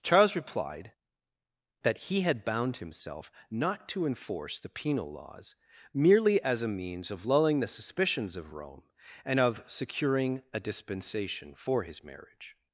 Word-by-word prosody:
Charles 200 +3 +8
replied 175 - -6 0.9
that - - +3
he 195 +1 -1
had 155 - +1
bound 120 +3 -1
himself 80 -3 -9 0.2
not 170 - -2
to 185 -5 -1
enforce 130 -8 -4
the - - -13
penal 135 - -3
laws 75 - -13 0.4
merely 200 +7 +7
as 125 -3 0
a - - 0
means 90 -3 -6
of 100 +2 -9
lulling 145 +3 +5
the - - 0
suspicions 135 - 0
of 80 -4 -11
Rome 75 -2 -13 0.4
and 130 0 +2
of 120 -3 +3
securing 135 -2 0
a 110 - -2
dispensation 100 -6 -4
for 125 - -1
his 85 -4 -5
marriage. - - -17
125 Hz, 145 wpm, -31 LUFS, 95-155 Hz, 0.9 s, Charles